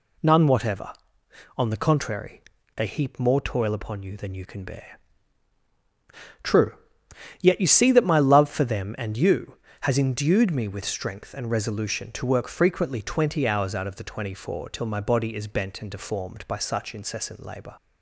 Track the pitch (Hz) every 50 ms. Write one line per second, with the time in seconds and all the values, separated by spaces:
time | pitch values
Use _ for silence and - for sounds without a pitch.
0 | _ _ _ _ - 156 156 170 160 147 135 110 - 113 98 98 - - - _
1 | _ _ _ _ _ _ - - - _ _ - 127 110 110 107 - 160 156 143
2 | - - 107 101 - - - - _ - _ _ _ _ _ - 113 98 - -
3 | 143 131 - - 127 123 131 139 - - - 127 113 104 107 104 - - 107 98
4 | 95 95 101 104 - 95 95 95 92 - - 101 92 92 87 - - - - _
5 | _ _ _ _ _ _ _ _ _ _ _ _ _ _ _ _ _ _ _ _
6 | _ _ _ - - - - _ - - - 180 113 98 - _ _ _ _ _
7 | _ _ - - - - - _ - 180 180 - 202 - - - 247 262 247 247
8 | 131 175 160 156 143 135 139 147 147 - - - 139 117 117 101 95 101 113 -
9 | 123 107 107 113 147 196 165 107 90 - - _ _ _ - _ - - 127 139
10 | 139 135 127 127 143 151 180 220 240 190 156 131 110 101 98 101 95 - - -
11 | - 113 95 101 - - - 139 123 113 117 110 104 113 104 104 110 101 - -
12 | 110 110 - - - 123 131 123 117 - - - 170 180 - - 175 135 135 110
13 | - - - 160 156 147 - 156 135 113 104 104 98 95 104 98 95 98 98 -
14 | 98 - - - 104 98 95 - - - 90 82 - - - - 123 110 107 104
15 | 101 123 120 117 110 113 110 107 104 104 _ 107 98 98 - - 113 101 - 104
16 | - - 110 98 92 92 92 107 - - 110 101 - - 110 101 - - - 107
17 | 98 - - 107 - - 98 95 - 95 98 98 - 101 - - _ _ _ _